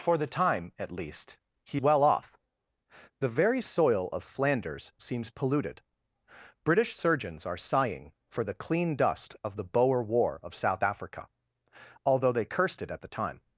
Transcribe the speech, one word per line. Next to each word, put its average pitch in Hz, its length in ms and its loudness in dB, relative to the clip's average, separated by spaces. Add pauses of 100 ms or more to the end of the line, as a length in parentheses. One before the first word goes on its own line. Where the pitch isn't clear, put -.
For 170 160 2
the 147 80 0
time, 131 540 -2
at 95 120 -6
least, 85 460 -10 (240)
he 139 200 -6
well 143 260 4
off. - 340 2 (800)
The 131 80 2
very 190 320 2
soil 120 540 2
of 92 100 -4
Flanders 117 760 -2
seems 117 320 -6
polluted. 135 520 -2 (840)
British 196 320 2
surgeons 107 500 -2
are 90 120 -4
sighing 104 560 -2 (160)
for 117 160 -2
the 98 80 -4
clean 165 420 0
dust 120 480 0
of 101 140 -6
the 104 60 -4
Boer 123 380 4
war 107 400 2
of 90 140 -12
South 98 260 0
Africa, 98 460 -4 (800)
although 131 260 4
they 117 140 0
cursed - 360 -2
it 87 100 -8
at 80 100 -10
the - 100 -16
time. 101 300 -6 (160)